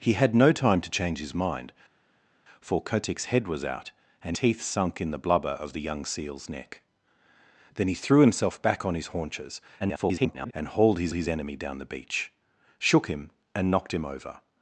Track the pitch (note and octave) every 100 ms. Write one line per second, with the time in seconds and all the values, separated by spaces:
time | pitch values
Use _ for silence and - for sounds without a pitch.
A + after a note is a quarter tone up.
0 | A#2 G2+ C3 A2+ C#3 D#3+ B2 F#2 - -
1 | F2 D#2 D2+ E2 F2+ C2+ B1+ _ _ _
2 | _ _ _ _ _ - - F2 - A2
3 | - F2 - B2 G2+ D2+ C#2 C2 - _
4 | _ _ E2 F2 B2 A2+ - G2+ F#2 -
5 | E2+ D2+ F2 F2 D2 C#2 D2+ D#2 D2+ D2
6 | C#2+ - D2 C#2 - C#2+ - - _ _
7 | _ _ _ _ _ _ _ - F#2+ F2
8 | - C#3 C3+ - G2 - A2 - F#2+ E2
9 | D2+ F2 D#2 - C#2 - _ - G2 D2+
10 | F#2 F2+ B2+ - C2 E2+ D#2 - A2 F2+
11 | F2 E2+ D#2+ D#2+ D2 C#2 C#2+ C#2 C2+ C2+
12 | - - - _ _ _ _ _ - D#3+
13 | - D2+ D2 _ _ - F#2 F#2 - F2
14 | D2 C2+ C2+ - _ _